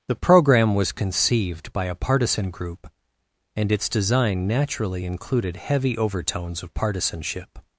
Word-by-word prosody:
The 125 Hz, -, -1 dB
program 135 Hz, -, +6 dB
was 100 Hz, -2 st, +1 dB
conceived 95 Hz, -2 st, 0 dB
by 95 Hz, -2 st, -3 dB
a 90 Hz, -1 st, -5 dB
partisan 115 Hz, -3 st, 0 dB
group 85 Hz, 0 st, -10 dB, 0.7 s
and 105 Hz, -1 st, -1 dB
its 105 Hz, +2 st, +1 dB
design 105 Hz, -3 st, +1 dB
naturally 110 Hz, -7 st, -2 dB
included 90 Hz, +2 st, -3 dB
heavy 130 Hz, +6 st, -1 dB
overtones 90 Hz, -5 st, -3 dB
of 90 Hz, -, -15 dB
partisanship. 95 Hz, -6 st, -4 dB
100 Hz, 130 wpm, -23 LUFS, 90-120 Hz, 0.7 s, program